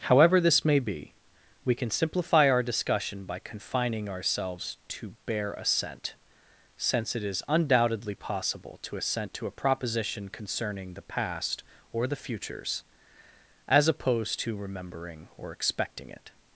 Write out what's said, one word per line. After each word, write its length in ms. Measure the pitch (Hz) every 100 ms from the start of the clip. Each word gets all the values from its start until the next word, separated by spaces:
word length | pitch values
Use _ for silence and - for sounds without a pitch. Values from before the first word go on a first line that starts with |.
However 400 | - 127 170 180
this 240 | 165 -
may 140 | 156 143
be, 340 | 117 80 - - _ _ _ _
we 120 | 127
can 160 | 120 127
simplify 580 | - 160 - - 160 143
our 140 | 127
discussion 600 | 123 117 - 107 - 101
by 160 | 92 90
confining 680 | - 107 - 127 123 110 104
ourselves 680 | 92 - - 110 90 - - -
to 220 | - 104 110 -
bare 260 | 107 104
assent, 640 | - - - 85 65 - - _ _ _ _ _
since 400 | - - 123 110
it 80 | 113
is 200 | 101 92 -
undoubtedly 680 | 160 147 127 117 110 110
possible 640 | 101 - 98 - 92 - -
to 160 | - 98
assent 360 | - - 104
to 100 | -
a 60 | 104
proposition 760 | - 139 135 120 113 107 - 98
concerning 640 | - 107 - 110 98 92
the 100 | 90
past 600 | - - 107 85 - - - - _
or 140 | 113 127
the 80 |
futures, 680 | 131 - 110 - 55 - - _ _ _ - - - _ _ -
as 200 | 143 147
opposed 520 | - - 117 107 -
to 160 | 117
remembering 720 | 107 101 95 90 87 87 78 - -
or 140 | 87
expecting 580 | - - - 107 - 62
it. 220 | - - _ _